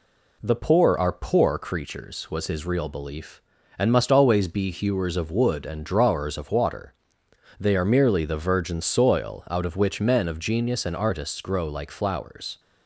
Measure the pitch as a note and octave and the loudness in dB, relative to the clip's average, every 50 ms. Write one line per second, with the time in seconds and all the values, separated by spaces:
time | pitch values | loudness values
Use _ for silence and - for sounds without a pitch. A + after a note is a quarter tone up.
0 | _ _ _ _ _ _ _ _ - G#2 A#2+ - - - D#3 F3 F3 A2+ F2 - | _ _ _ _ _ _ _ _ 0 0 0 0 4 4 6 6 6 4 4 4
1 | F2+ F2+ - - - - - F#3 B2 D#2+ D2 D2+ - - F#2 E2+ D2 - - - | 0 0 0 -4 -6 0 4 4 4 4 2 -2 -6 -6 -6 -6 -6 -8 -12 -12
2 | - - - - - - - D#2+ - - E2 D#2 D#2 F2 F2 F2 D#2 D#2 D2 D2+ | -12 -12 -14 -14 -10 -6 -6 -6 -4 -4 -6 -4 -2 -2 -2 -2 -2 -4 -6 -8
3 | C#2+ C#2+ C#2+ D#2 - - - - _ _ _ _ _ _ - - F#2+ A2+ A#2+ B2 | -8 -8 -10 -10 -12 -14 -20 -20 _ _ _ _ _ _ -4 -2 2 4 4 4
4 | A#2+ - C3+ C#3 C#3+ B2+ A2 G#2 G2 F2 - G2+ F#2+ F#2+ F2+ - G#2 G2+ G2 F#2+ | 4 4 6 6 6 6 6 4 2 0 -2 -2 -2 -2 -4 -2 -2 -2 0 0
5 | F#2 F2+ E2 F2+ E2 D#2 E2+ G#2 B2+ A2 D#2+ D2+ - D#2+ D#2 D#2 D#2 - F#2 G#2 | -2 0 -2 -2 -4 -2 0 2 2 2 0 -2 -6 -8 -8 -8 -6 -2 2 2
6 | A#2+ A2+ F2+ D2 D2 D2+ - - D2+ - G2+ A#2 A#2+ E2+ - G1+ G1+ - _ _ | 2 2 2 0 -4 -6 -6 -8 -6 -2 -2 0 0 0 -2 -6 -14 -16 _ _
7 | _ _ _ _ _ _ _ _ _ - - - G2 G#2 G2+ F#2 F2+ G2+ A#2 C3+ | _ _ _ _ _ _ _ _ _ -20 -14 -2 0 0 2 2 2 2 4 4
8 | C#3 B2 G2+ E2+ D#2+ D2+ D#2+ D2+ D#2 F#2 F#2 F#2 E2+ - F2 E2 - - - - | 4 4 4 2 0 0 -2 -2 0 0 0 0 0 -2 -4 -4 -4 -2 2 4
9 | B2 C3 G2 D2+ G#1 G#1+ G1+ G1+ - - F2 F2+ F2 F2 - F#2 G2+ G2 - - | 4 4 4 2 -2 -6 -12 -14 -8 -4 -4 -2 -2 -2 0 0 0 0 0 0
10 | G2+ A#2 B2+ A#2+ F#2+ E2+ D#2+ D#2+ - - A2 A#2 A#2+ A#2+ B2 A#2 - F2 E2+ - | 0 2 2 2 0 -2 -4 -6 -4 -2 -2 -2 0 -2 -4 -4 -4 -4 -4 -2
11 | G#2 A2 F#2 D#2 C#2+ - - - - - F#2+ F#2 E2+ D2+ D2 D2 D2 - - - | -2 -2 -2 -2 -6 -8 -10 -10 -6 -4 -2 -2 -2 -4 -4 -6 -8 -10 -6 -4
12 | G2+ G2 F#2 C#2+ - - - - - - - _ _ _ _ _ _ | -4 -2 -2 -4 -8 -10 -16 -14 -14 -14 -14 _ _ _ _ _ _